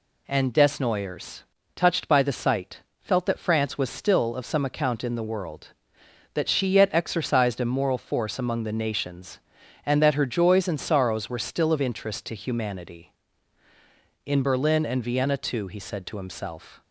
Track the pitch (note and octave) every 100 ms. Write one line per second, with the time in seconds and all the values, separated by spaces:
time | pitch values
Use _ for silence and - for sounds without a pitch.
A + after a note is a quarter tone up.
0 | _ _ - C#3 C3 C3 C#3+ - B2+ G#2+
1 | G2 F2 - - _ _ _ - F3+ -
2 | - C#3+ C3+ - C#3+ A2 F#2 - _ _
3 | - F#3 F3+ F3+ - D#3+ C#3 - C3+ -
4 | - F3+ A#2 A#2 - D3+ C3+ - C3+ A#2
5 | B2 A#2+ A2 A2 F2 D#2 - _ _ _
6 | - _ _ - - - F#3+ F#3+ G3 E3
7 | - E3+ - C#3 B2 A#2+ A#2+ C3 C#3 B2+
8 | - C3+ A2 - B2 A#2 A2 A2 A2 G#2+
9 | - F2 F#2 - _ _ - - - D3
10 | D3+ C#3+ C3+ E3+ F3 F#3 F#3 D3+ - D3+
11 | B2 A2 - A#2+ - - D#3+ D3+ C3 A#2
12 | A2+ - - A2 - A#2 G#2+ F#2+ F2 E2+
13 | E2+ _ _ _ _ _ _ _ _ _
14 | _ _ - C#3+ C3+ C3 D3+ D#3 C3+ B2+
15 | A2+ B2 C3+ C#3 - A#2 F#2+ G2 - G2+
16 | F#2 G#2 F#2+ - F#2+ E2 - - _